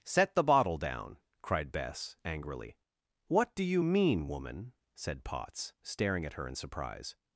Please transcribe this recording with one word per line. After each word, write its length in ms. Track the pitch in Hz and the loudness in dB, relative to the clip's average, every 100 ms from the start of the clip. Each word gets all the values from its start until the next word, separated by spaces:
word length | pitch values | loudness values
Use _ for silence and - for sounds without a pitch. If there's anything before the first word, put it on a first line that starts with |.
"Set 320 | - - 190 | 2 4 4
the 80 | - | 4
bottle 360 | 147 135 101 80 | 6 6 6 0
down," 380 | 76 60 53 58 _ _ | -2 -4 -10 -16 _ _
cried 300 | - 85 73 | -2 0 0
Bess, 440 | 78 64 - - - | -4 -6 -8 -12 -10
angrily. 500 | 85 80 73 65 57 - _ _ _ _ _ | -6 -6 -6 -8 -10 -16 _ _ _ _ _
"What 260 | 180 233 | 2 2
do 100 | - | -2
you 200 | 185 180 | 0 2
mean, 480 | 165 196 185 92 71 | 4 4 6 4 0
woman!" 460 | 71 67 67 123 _ _ | -6 -6 -10 -12 _ _
said 280 | - - 69 | -10 -8 -8
Potts, 500 | - 64 - - - _ | -8 -8 -8 -12 -12 _
staring 440 | - - 101 92 | -16 -2 0 0
at 100 | 76 | -4
her 120 | 78 65 | -6 -8
in 80 | |
surprise. 640 | 65 71 - 64 50 - - _ | -8 -10 -8 -8 -8 -14 -16 _